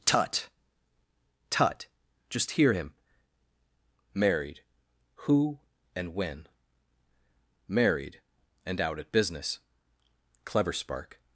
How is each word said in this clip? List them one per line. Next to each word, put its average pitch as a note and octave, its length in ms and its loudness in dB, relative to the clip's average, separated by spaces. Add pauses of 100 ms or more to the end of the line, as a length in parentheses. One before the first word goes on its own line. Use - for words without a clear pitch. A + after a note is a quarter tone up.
Tut! - 440 0 (1000)
Tut! - 380 0 (420)
Just - 220 -4
hear C#3 220 4
him! D#2 200 -4 (1200)
Married! E2+ 480 0 (640)
Who, D3 340 2 (360)
and F2 180 -6
when? D#2+ 340 -6 (1200)
Married, F#2 520 0 (460)
and F2+ 160 -4
out D#2+ 180 -2
at D2 120 -12
business. E2 480 -2 (840)
Clever - 300 0
Spark! - 480 -10 (140)